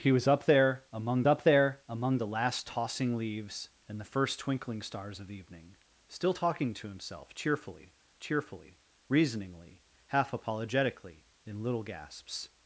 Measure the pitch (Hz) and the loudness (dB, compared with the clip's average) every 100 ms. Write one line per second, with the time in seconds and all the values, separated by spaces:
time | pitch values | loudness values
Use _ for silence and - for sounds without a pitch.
0 | 139 127 135 143 - 139 135 131 _ 113 | 6 6 6 4 6 6 6 2 _ -6
1 | 110 127 131 147 170 143 139 131 - 117 | 0 4 4 6 6 6 4 0 -10 -2
2 | 127 131 107 110 123 - - - 120 - | 0 0 0 -2 -2 -2 -6 -4 -4 -2
3 | 127 117 113 107 104 - - _ - 107 | -2 0 -2 -6 -8 -12 -14 _ -12 -12
4 | 107 135 131 - - 135 - 110 - 107 | -4 0 0 -2 -2 -4 -4 -8 -8 -10
5 | 101 101 98 101 87 87 82 95 _ _ | -10 -12 -12 -12 -14 -18 -20 -20 _ _
6 | _ - 180 - 170 160 131 107 107 95 | _ -2 -2 0 -2 0 -2 -4 -12 -12
7 | - 82 67 - 151 147 - 80 92 _ | -12 -14 -14 -6 -2 -2 -4 -16 -20 _
8 | _ _ - 151 - 92 78 _ _ _ | _ _ -2 -2 -2 -16 -18 _ _ _
9 | _ 139 156 113 92 85 85 - _ _ | _ 2 2 -2 -8 -14 -20 -20 _ _
10 | _ 139 127 117 - 110 113 131 131 - | _ 0 0 -4 -6 -6 -2 0 0 -2
11 | 92 80 _ _ - 104 117 120 104 85 | -18 -20 _ _ -12 -6 -4 -4 -6 -12
12 | 76 - - - - _ | -14 -18 -12 -12 -12 _